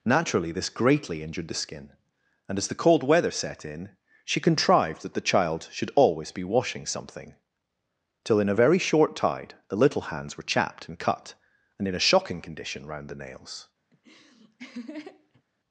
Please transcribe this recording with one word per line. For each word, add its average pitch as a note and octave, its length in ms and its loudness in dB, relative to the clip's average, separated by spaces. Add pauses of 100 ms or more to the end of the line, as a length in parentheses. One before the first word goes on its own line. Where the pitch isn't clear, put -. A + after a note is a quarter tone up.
Naturally A2+ 460 2
this F2+ 180 -4
greatly A#2+ 520 0
injured E2 260 -8
the - 60 -8
skin, C#2+ 400 -10 (560)
and G2 80 -2
as G2 100 -4
the A2+ 80 -6
cold D#3+ 280 4
weather C#3 280 4
set - 320 -8
in, E2 260 -10 (340)
she - 160 -2
contrived D3 640 2
that - 120 -10
the G#2 60 -2
child E2 520 0
should - 220 -6
always E2 380 4
be F#2 120 -8
washing F#2 420 -2
something, C#2 480 -10 (880)
till G#2+ 160 4
in G2+ 80 2
a G2+ 60 2
very C3 260 6
short - 380 2
tide C#2 380 -4 (140)
the G2 80 -4
little B2 260 4
hands D2 340 -10
were D#2 120 -12
chapped - 380 -4
and E2 120 -14
cut - 360 -4 (440)
and G2 80 -2
in F#2 80 -4
a F2 40 -4
shocking - 420 0
condition D2 460 -12
round D2 220 -10
the C#2+ 60 -12
nails. - 540 -16 (2000)